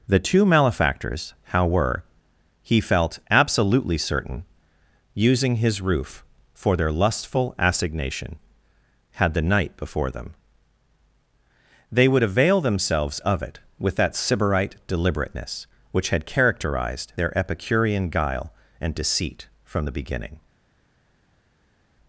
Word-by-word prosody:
The 95 -1 +5
two 190 - +4
malefactors 150 - +2
how 90 -1 +1
were, 90 +1 0 0.6
he 115 -2 +3
felt 90 -7 0
absolutely 100 -5 +4
certain, - - -4 0.7
using 125 +3 +3
his 110 -3 +1
roof 95 -2 -3 0.3
for 95 -3 +1
their 80 -3 0
lustful 110 - 0
assignation, 80 -6 -1 0.8
had 85 - +1
the 85 - 0
night 95 -2 +1
before 65 - -4
them. 60 0 -13 1.6
They 125 +3 +6
would 130 -2 +4
avail 130 - +4
themselves 80 - 0
of - - -1
it - - -10 0.2
with - - -2
that - - +2
sybarite 100 -2 +1
deliberateness 85 -6 -3 0.2
which - - -1
had - - -1
characterized 65 -4 0
their - - -2
epicurean 105 -5 0
guile 70 -5 -3 0.3
and - - -4
deceit - - -2 0.2
from 75 - -4
the 70 - -5
beginning. 80 +5 -8
95 Hz, 115 wpm, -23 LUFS, 80-115 Hz, 1.6 s, They